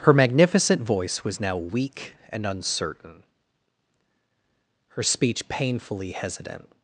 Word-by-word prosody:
Her 150 - +8
magnificent 170 - +6
voice 95 -6 -2
was 105 -1 -5
now 95 -4 -2
weak 120 +11 -6 0.2
and 110 -1 -6
uncertain. 95 -3 -4 1.7
Her - - -5
speech 120 -4 +1
painfully 115 -8 -4
hesitant. - - -9
115 Hz, 105 wpm, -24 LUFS, 95-135 Hz, 1.7 s, Her